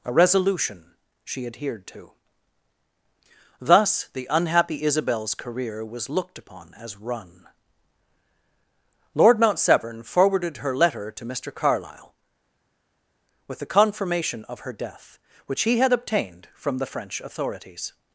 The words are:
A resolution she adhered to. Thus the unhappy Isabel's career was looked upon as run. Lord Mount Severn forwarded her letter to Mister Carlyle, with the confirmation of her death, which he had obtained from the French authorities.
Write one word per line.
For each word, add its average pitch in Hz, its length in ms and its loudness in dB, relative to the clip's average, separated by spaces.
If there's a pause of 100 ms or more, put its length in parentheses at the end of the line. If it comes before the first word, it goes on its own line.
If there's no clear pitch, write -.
A 123 80 -6
resolution 175 720 2 (380)
she - 220 -8
adhered 120 420 -6
to. - 260 -18 (1500)
Thus 180 540 4
the 131 180 -8
unhappy 165 500 0
Isabel's 127 540 -2
career 113 500 -6
was 113 240 -10
looked 165 300 -4
upon 87 400 -18
as 107 180 -12
run. 104 440 -10 (1700)
Lord 208 260 8
Mount 208 200 4
Severn 117 420 2
forwarded 180 560 2
her 127 180 -4
letter 127 360 2
to - 140 -14
Mister 127 260 -8
Carlyle, 98 640 -2 (1300)
with 127 120 -10
the 143 60 -6
confirmation 175 840 0
of 123 120 -10
her 127 120 -8
death, - 460 -12 (280)
which - 160 -4
he 233 140 2
had 247 160 4
obtained 104 600 -4
from 131 240 -4
the 131 120 -4
French 101 300 -8
authorities. 107 720 -8 (220)